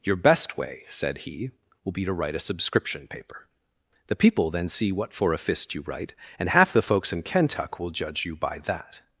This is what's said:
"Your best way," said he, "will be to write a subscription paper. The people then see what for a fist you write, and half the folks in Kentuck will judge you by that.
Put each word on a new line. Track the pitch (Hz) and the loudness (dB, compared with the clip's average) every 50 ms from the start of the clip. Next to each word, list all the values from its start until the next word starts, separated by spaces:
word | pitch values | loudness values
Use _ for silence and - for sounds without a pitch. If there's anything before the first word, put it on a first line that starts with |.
| _ | _
"Your | 98 98 | 0 -2
best | 90 90 147 165 160 - - - | 6 6 6 6 6 2 -4 -2
way," | - 67 65 65 65 - | -6 -6 -6 -8 -14 -14
said | - - - - 71 69 69 | -8 -6 -4 -2 -2 -4 -6
he, | - - 80 71 113 131 _ _ _ _ _ _ _ | -10 -10 -8 -8 -8 -8 _ _ _ _ _ _ _
"will | 98 | -6
be | 87 95 95 | -4 -2 -2
to | 92 95 | -2 -2
write | 85 80 76 76 | -2 -2 -2 -2
a | 80 | -4
subscription | - - 95 85 - - - - - - - 73 - | -2 -4 -2 -2 -2 2 2 2 2 2 -8 -8 -10
paper. | - - - - - - - - _ _ _ _ _ _ _ _ _ _ _ _ | -12 -12 -14 -12 -14 -18 -20 -20 _ _ _ _ _ _ _ _ _ _ _ _
The | - 104 | -6 2
people | - - 226 - - 87 80 | 6 6 6 6 4 0 2
then | 80 85 90 | 0 -2 -2
see | 85 - - 110 101 | 0 0 0 0 0
what | 95 92 110 - - | 0 -2 -4 -6 -2
for | - 104 87 80 | 0 2 2 2
a | |
fist | 78 - - 82 - - - - | 2 0 0 0 0 -2 -4 -6
you | 76 | -8
write, | 71 - 65 71 95 - - _ - - - - | -8 -8 -8 -8 -10 -10 -12 _ -20 -20 -8 -6
and | 90 92 | -4 2
half | - 87 92 - - | 4 4 4 6 4
the | 113 | 2
folks | - - 107 95 - - - | 2 4 0 0 0 -2 -4
in | 85 82 | -4 -6
Kentuck | - - 185 165 143 - - 73 - - - | -2 2 2 2 2 0 -4 -6 -8 -6 -8
will | 87 87 | -8 -6
judge | 80 - 82 78 76 - - | -4 -6 -6 -4 -4 -6 -6
you | 85 80 | -6 -4
by | 78 78 76 78 76 | -4 -4 -6 -6 -6
that. | 76 - 92 87 - - - - _ _ _ _ | -4 -4 -4 -4 -6 -14 -20 -20 _ _ _ _